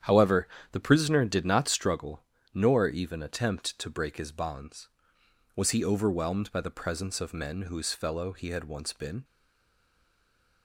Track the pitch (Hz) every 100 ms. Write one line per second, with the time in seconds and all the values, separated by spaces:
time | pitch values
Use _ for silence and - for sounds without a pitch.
0 | - 101 98 95 - - - 95 - 147
1 | 151 151 113 95 87 104 139 - 98 82
2 | 73 76 _ _ _ 92 110 131 92 76
3 | 90 85 80 - 120 92 - - - 82
4 | 78 - 76 76 80 69 71 - - _
5 | _ _ _ _ _ - 95 113 92 101
6 | 104 85 82 95 104 92 85 - - 85
7 | 95 - 87 82 73 87 92 85 78 -
8 | 80 80 92 92 87 87 76 73 76 -
9 | 73 101 - _ _ _ _ _ _ _
10 | _ _ _ _ _ _